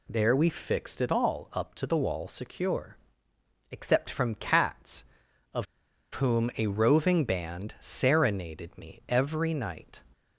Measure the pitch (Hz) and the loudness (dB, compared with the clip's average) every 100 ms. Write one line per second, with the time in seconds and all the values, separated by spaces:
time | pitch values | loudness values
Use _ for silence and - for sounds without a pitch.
0 | - 107 107 135 165 - - 98 - - | -4 0 4 4 2 0 -2 -2 -2 -4
1 | 123 220 247 76 80 - 87 - 131 165 | 0 2 0 -2 -6 -6 -6 -6 -2 0
2 | 107 78 85 - 123 - 185 131 - - | 0 -2 -6 -8 -10 -4 -2 -2 -6 -20
3 | _ _ _ _ _ _ _ - - 151 | _ _ _ _ _ _ _ -10 2 2
4 | - - 120 110 - 165 113 - - - | 2 -2 -2 -2 2 2 2 -4 -12 -12
5 | - _ _ _ _ 123 110 _ _ _ | -12 _ _ _ _ -6 -6 _ _ _
6 | _ - 131 117 117 - 107 101 113 156 | _ -2 2 2 0 0 -2 2 4 6
7 | 165 175 131 92 82 87 101 - - - | 4 2 2 -2 -4 -8 -8 -6 0 2
8 | 131 156 131 98 85 80 82 - 80 - | 4 4 2 0 -6 -8 -12 -12 -16 -16
9 | - 123 139 156 165 156 101 82 - - | -2 0 0 -2 -2 -2 -4 -6 -14 -20
10 | - _ _ | -20 _ _